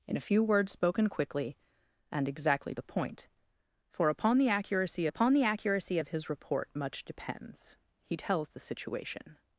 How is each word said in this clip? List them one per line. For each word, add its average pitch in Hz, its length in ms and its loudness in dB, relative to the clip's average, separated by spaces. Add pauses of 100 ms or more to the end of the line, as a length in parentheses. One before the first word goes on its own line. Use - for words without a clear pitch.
In - 100 -2
a 143 40 -2
few 214 220 2
words 202 280 2
spoken 202 380 2
quickly 143 480 -2 (540)
and 139 160 0
exactly 139 480 0
the - 80 -8
point - 440 -4 (640)
for 160 200 2
upon 220 280 2
the 262 120 4
accuracy 190 580 0
upon 233 260 2
the 285 120 4
accuracy 196 560 0
of 156 100 -2
his 160 220 -6
report - 440 -2
much 139 300 -6
depends - 720 -12 (260)
he - 140 -4
tells 160 320 -2
the - 120 -16
situation. - 760 -8 (220)